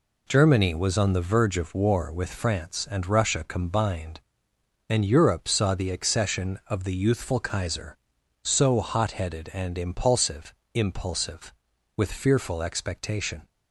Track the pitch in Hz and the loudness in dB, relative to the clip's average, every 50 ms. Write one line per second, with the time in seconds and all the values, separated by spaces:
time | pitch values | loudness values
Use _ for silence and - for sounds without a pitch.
0 | _ _ _ _ _ _ - 131 151 160 139 110 98 90 80 80 95 98 85 107 | _ _ _ _ _ _ 6 6 8 8 8 6 4 2 2 0 0 2 2 4
1 | 101 98 92 90 85 87 107 117 117 104 90 90 82 - - 95 98 104 101 87 | 4 4 4 2 0 2 2 4 4 2 0 -2 -4 -4 -2 0 2 2 2 0
2 | 78 76 80 90 92 - - - - 120 107 90 85 90 - - - - 101 98 | -2 -4 -4 -6 -6 -6 -6 -4 -2 -2 -2 -2 -4 -8 -8 -8 -8 -4 -4 -6
3 | 90 90 104 110 110 - - 85 80 - - 95 90 87 90 107 110 101 90 82 | -2 2 2 2 2 2 -2 -4 -6 -6 -4 -4 -4 0 0 0 0 0 -2 -6
4 | 82 82 80 - _ _ _ _ _ _ _ _ _ _ _ _ _ _ 113 110 | -8 -12 -14 -16 _ _ _ _ _ _ _ _ _ _ _ _ _ _ 0 0
5 | 104 95 117 156 170 120 87 78 _ - - - 110 95 95 95 95 92 92 - | 2 4 4 6 6 4 2 0 _ -4 0 0 2 0 0 0 -2 -4 -4 -4
6 | - - - 120 107 - - - 92 95 95 - _ _ 110 95 92 98 92 92 | -4 -2 0 0 0 0 -2 -4 -4 -4 -6 -8 _ _ -6 -4 -4 -4 -4 0
7 | 95 110 120 - - - 131 117 - - - 101 90 85 - 78 76 - - _ | 2 0 0 0 -2 -2 -2 -2 -2 -4 -4 -4 -4 -4 -6 -6 -8 -12 -16 _
8 | _ _ _ _ _ _ _ _ _ - - - 143 135 127 110 90 - - 117 | _ _ _ _ _ _ _ _ _ -2 2 2 4 4 4 2 0 0 0 0
9 | 113 - - - 95 90 82 80 82 - - 95 92 90 90 90 87 87 85 - | 0 0 -2 -6 -6 -6 -6 -8 -12 -10 -6 -6 -6 -4 -4 -4 -6 -6 -4 2
10 | - 127 123 117 - - 76 71 - - _ _ _ _ _ 120 107 95 - - | 4 4 4 4 2 -2 -4 -10 -14 -18 _ _ _ _ _ 0 0 0 -2 -4
11 | - 92 85 - - - 78 - - - _ _ _ _ _ _ _ _ _ - | -6 -4 -4 -4 -6 -6 -8 -14 -18 -20 _ _ _ _ _ _ _ _ _ -4
12 | 104 - - - - 131 135 127 - - 90 82 82 85 - - - 98 - _ | -2 -2 -4 0 2 2 2 2 2 -4 -6 -4 -4 -6 -6 -6 -6 -6 -8 _
13 | - - 107 104 - - 87 80 - _ _ _ _ _ | -6 -6 -6 -4 -6 -6 -8 -10 -14 _ _ _ _ _